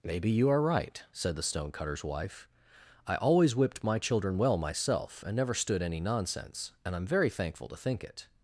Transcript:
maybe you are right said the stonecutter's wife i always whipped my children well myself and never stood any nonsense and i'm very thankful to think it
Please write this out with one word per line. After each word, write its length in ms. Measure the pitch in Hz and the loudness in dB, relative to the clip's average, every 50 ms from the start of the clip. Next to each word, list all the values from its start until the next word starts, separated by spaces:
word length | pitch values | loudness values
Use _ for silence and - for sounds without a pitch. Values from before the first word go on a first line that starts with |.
| - | -6
maybe 280 | - 82 87 90 110 | -4 -4 0 0 2
you 180 | 110 113 123 139 | 4 4 4 4
are 120 | 139 147 | 4 4
right 420 | 151 160 170 107 - - - - - _ | 2 2 2 0 0 -2 -10 -18 -20 _
said 240 | _ - - 92 80 | _ -4 -2 -2 -2
the 80 | 76 76 | -2 -4
stonecutter's 600 | - - 80 73 73 - - 80 76 73 - - | -4 -2 -4 -4 -6 -6 -6 -4 -4 -4 -4 -4
wife 440 | 76 71 73 80 98 - - - _ _ _ _ _ - - - - - - _ | -6 -4 -4 -6 -6 -8 -14 -20 _ _ _ _ _ -20 -20 -20 -20 -20 -12 _
i 100 | - 90 | -4 -2
always 400 | - - 139 165 180 175 143 113 | 2 4 6 6 8 6 6 6
whipped 280 | 127 135 123 - - - | 4 2 2 2 -2 0
my 160 | 110 110 110 | 0 0 0
children 380 | - - 120 107 95 98 92 | 0 0 0 2 2 2 2
well 200 | 92 117 135 107 | 2 4 4 2
myself 680 | 85 78 73 73 - - - 120 76 76 - - - - | 2 0 -2 -4 -2 0 0 0 0 -2 -6 -14 -12 -8
and 100 | 92 104 | -4 -2
never 180 | 123 131 123 117 | -2 0 0 -2
stood 280 | - - - 104 92 | -2 0 0 0 0
any 180 | 87 85 82 80 | 0 0 -2 -2
nonsense 720 | 85 101 120 113 92 - - - - 62 - - - - _ _ _ | -2 0 0 0 0 -2 -4 -8 -10 -10 -10 -12 -12 -12 _ _ _
and 100 | 90 90 | -4 -2
i'm 100 | 87 92 | -2 -2
very 240 | 98 175 196 175 120 | 0 2 2 2 2
thankful 380 | - - 95 82 78 - 62 - | 0 -2 -4 -4 -4 -8 -12 -12
to 80 | - | -12
think 280 | - - 135 127 104 - | -6 -4 -4 -4 -4 -6
it 240 | - - - - _ _ _ | -12 -14 -16 -18 _ _ _